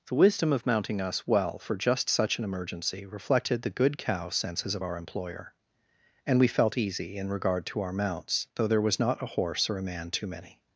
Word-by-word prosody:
The - - -3
wisdom 165 0 +6
of 130 -4 0
mounting 110 -3 0
us 95 -1 -2
well - - +2
for - - -4
just - - +1
such - - +3
an 115 - -4
emergency 95 -1 -4
reflected 120 +5 0
the - - -2
good 140 +3 +2
cow 90 -5 -3
senses 95 +2 -1
of 95 - -5
our 90 -1 -4
employer; 85 +1 -8 0.7
and 125 -1 +4
we 130 - +8
felt 110 -1 +2
easy 100 -3 -3
in 95 0 -5
regard 95 -3 -1
to 105 - -3
our 90 -2 -4
mounts, 95 -3 -1
though 115 - +1
there 110 -1 +3
was 105 -2 +2
not - - +1
a - - -4
horse - - 0
or 105 - -2
a 95 - -5
man 85 -2 -6
too 105 - -2
many. 90 - -12
100 Hz, 215 wpm, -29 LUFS, 90-115 Hz, 0.7 s, we